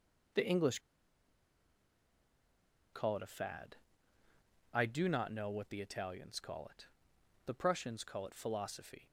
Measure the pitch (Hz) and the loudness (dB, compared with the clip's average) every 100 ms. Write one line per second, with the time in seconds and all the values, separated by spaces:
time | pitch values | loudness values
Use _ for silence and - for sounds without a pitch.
0 | _ _ _ - 202 180 151 - _ _ | _ _ _ 0 4 6 4 2 _ _
1 | _ _ _ _ _ _ _ _ _ _ | _ _ _ _ _ _ _ _ _ _
2 | _ _ _ _ _ _ _ _ _ - | _ _ _ _ _ _ _ _ _ 0
3 | 113 101 101 - 98 82 - - _ _ | 0 0 -4 -6 -6 -6 -12 -18 _ _
4 | _ _ - - _ _ _ 120 117 127 | _ _ -20 -20 _ _ _ 4 4 4
5 | 180 139 101 107 104 104 101 101 98 - | 4 4 2 -2 -2 -2 -4 -6 -4 -2
6 | 95 92 - - - 82 - - - _ | -4 -4 -8 -10 -6 -8 -8 -14 -20 _
7 | _ _ _ _ - - 180 175 123 113 | _ _ _ _ -8 2 4 4 -2 -6
8 | - 104 98 - 117 107 98 - - - | -6 -4 -6 -4 -2 0 -2 -6 -12 -16
9 | - | -16